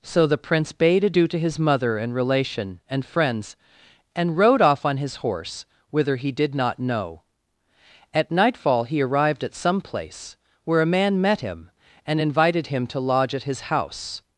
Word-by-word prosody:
So 170 -2 +3
the 150 -1 +2
prince 160 -1 -1
bade 170 +4 +3
adieu 175 -4 +4
to 170 +1 -4
his 160 -1 -2
mother 135 -7 +2
and 115 +3 -5
relation 125 -7 -2
and 135 0 -3
friends, 125 -11 -2 0.6
and 170 -1 -1
rode 235 +7 +6
off 145 0 +5
on 140 -2 +1
his 140 -2 -6
horse, - - -6 0.2
whither 145 -2 0
he 140 +2 -4
did 145 +2 -2
not 125 -4 -1
know. 110 -10 -4 0.9
At 155 +1 0
nightfall 180 - +2
he 150 +5 -2
arrived 140 +3 +1
at - - -6
some 175 +3 0
place, 80 - -10 0.3
where 165 0 +2
a - - +3
man 190 +3 +2
met 205 +2 +2
him, 85 -1 -10 0.4
and 155 +1 0
invited 160 +1 +2
him 130 -3 -3
to 135 - -6
lodge 130 0 +1
at 135 - -5
his 135 -4 -5
house. - - -4
145 Hz, 180 wpm, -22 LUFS, 130-165 Hz, 0.9 s, rode